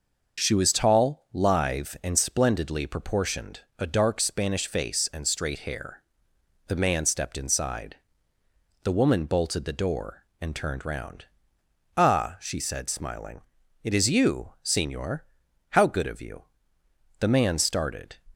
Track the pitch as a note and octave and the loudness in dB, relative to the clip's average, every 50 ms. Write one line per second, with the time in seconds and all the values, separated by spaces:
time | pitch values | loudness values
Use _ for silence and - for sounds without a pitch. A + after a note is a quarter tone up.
0 | _ _ _ _ _ _ _ - - - A2 F#2+ F#2 - - - - A2 G#2+ A2 | _ _ _ _ _ _ _ -4 0 2 2 4 4 2 2 2 4 6 6 6
1 | A#2+ C3+ D3 _ _ _ - F#2+ F#2+ G2 F#2+ F2 D2 C2 C2 C#2 D2 - - - | 4 2 -2 _ _ _ -2 2 2 4 4 4 2 0 -2 -4 -6 -8 -12 -8
2 | - F2+ F2 - - - _ B2 B2+ B2 G#2+ F2 D#2+ D2 D#2 D2+ C#2+ C2 - - | -4 0 0 0 0 0 _ 4 4 4 4 2 -2 -4 -4 -6 -6 -4 -6 -8
3 | - - - G2+ F#2 - - - - G2 - - _ _ _ - G2 E2 D#2 G#2+ | -4 -2 -2 -2 0 -2 -4 -6 -8 -12 -16 -20 _ _ _ -8 -8 0 2 2
4 | G#2+ A2+ A2 - - - _ - G2+ G2 G2 F#2+ - - - F#2+ C#2 A1+ - - | 2 2 2 0 -2 -2 _ -2 -2 0 0 -2 -4 -2 -4 -4 -4 -2 -2 -4
5 | - - - D#2+ C#2+ - - - F2 D2+ C#2+ - - - C2 - - - - - | -4 -4 -6 -4 -4 -4 -2 -2 -2 -4 -4 -6 -8 -10 -8 -8 -10 -14 -16 -18
6 | _ _ _ _ _ _ _ _ _ _ _ _ _ - G2 E2+ F#2+ F#2 F2 D#2+ | _ _ _ _ _ _ _ _ _ _ _ _ _ -4 -2 0 2 2 2 2
7 | D#2 - - - C#2+ - - D2+ C2+ C2+ - - D2+ C2 B1 A1+ G#1 G1+ - _ | 0 0 0 -2 -4 -6 -6 -8 -2 -2 -2 -2 -2 -4 -6 -8 -10 -14 -18 _
8 | _ _ _ _ _ _ _ _ _ _ _ _ _ _ _ _ _ G2+ F2+ F#2+ | _ _ _ _ _ _ _ _ _ _ _ _ _ _ _ _ _ 0 2 4
9 | B2+ D3 B2+ F2 D#2 D2 F#2 F2 E2 - - E2+ C#2 - C#2+ - F#2+ F#2 D#2+ A#1+ | 4 4 4 2 2 2 2 2 2 0 -2 -6 -4 -6 -4 -2 -2 -2 -2 -2
10 | G1+ G1+ - - _ _ _ _ E2 D#2+ D2 - - D#2 C2+ C2+ - D#2 D2+ C2 | -6 -10 -14 -16 _ _ _ _ -8 -6 -6 -4 -4 -4 -6 -4 -6 -6 -6 -6
11 | A1+ - G1+ - - _ _ _ _ _ _ _ _ _ _ _ _ _ _ - | -8 -10 -14 -18 -20 _ _ _ _ _ _ _ _ _ _ _ _ _ _ 4
12 | F3 D3 G2+ D#2+ A1 - F2 - - - - D#2+ - - - C2+ B1+ - - - | 4 6 6 4 0 -2 -8 -12 -10 -8 -6 -6 -4 -4 -6 -6 -6 -6 -6 -6
13 | - C2 A#1 A1 G#1+ G#1+ A#1 - _ _ _ _ _ _ _ _ - A#2 G2+ G2+ | -6 -8 -8 -8 -10 -12 -14 -16 _ _ _ _ _ _ _ _ -4 0 2 2
14 | F#2 A2+ D#3+ B3 C4+ - C#2+ B1 A#1 - - _ _ - - - E2 C#2+ C2 B1 | 2 4 4 4 4 4 2 0 -8 -12 -16 _ _ -2 0 0 0 -2 -4 -6
15 | C2 D#2 C3 D#3 - _ _ _ _ _ _ _ _ _ - - G#3 C3+ - G2 | -6 -6 -6 -6 -8 _ _ _ _ _ _ _ _ _ 4 4 4 4 2 -2
16 | D2+ C2 A1 - A#1+ A1+ G#1 - _ _ _ _ _ _ _ _ _ _ _ _ | -4 -4 -6 -10 -12 -14 -14 -16 _ _ _ _ _ _ _ _ _ _ _ _
17 | _ _ _ _ G#2+ G2+ B2 C3+ B2 G2 E2 D#2 - - - F#2+ D#2 C#2 - - | _ _ _ _ 2 4 6 6 6 4 4 2 0 0 0 0 -2 -2 -4 -8
18 | - - - _ _ - - | -14 -16 -20 _ _ -20 -20